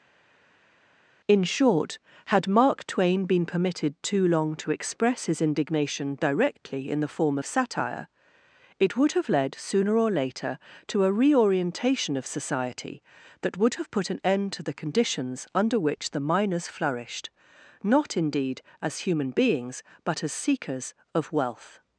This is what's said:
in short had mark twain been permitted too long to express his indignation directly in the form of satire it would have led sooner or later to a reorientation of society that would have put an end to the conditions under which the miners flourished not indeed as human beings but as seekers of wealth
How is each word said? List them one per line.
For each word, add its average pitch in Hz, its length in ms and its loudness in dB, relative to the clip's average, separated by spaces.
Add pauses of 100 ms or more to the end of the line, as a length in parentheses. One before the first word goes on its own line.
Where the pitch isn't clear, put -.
(1300)
in 202 160 6
short 202 540 2 (280)
had 196 220 2
mark 240 360 4
twain 185 420 2
been 180 180 4
permitted 175 580 -2
too 190 240 2
long 156 300 2
to - 160 -4
express - 540 -2
his 165 140 0
indignation 151 760 0
directly 143 720 -2
in 147 80 0
the 151 80 0
form 147 320 0
of 139 80 -4
satire 143 640 -4 (680)
it 190 180 2
would 277 160 2
have 349 160 -2
led 135 260 2
sooner 202 440 0
or 226 120 2
later 135 480 -4 (280)
to 196 180 0
a 190 80 4
reorientation 214 1040 2
of 131 80 -4
society - 760 -6 (400)
that 180 160 -4
would 226 160 2
have - 160 -8
put 196 180 -2
an 185 160 -6
end 196 300 0
to - 80 -12
the 156 100 -4
conditions 147 840 -2
under 220 240 2
which 151 340 -2
the 151 80 -2
miners 175 480 0
flourished 123 600 -6 (540)
not 269 340 2
indeed 143 460 -2 (180)
as - 200 -6
human 151 300 -2
beings 127 520 0 (240)
but 165 180 -2
as 147 80 -6
seekers - 640 -4 (200)
of 160 180 -2
wealth 131 480 -4 (200)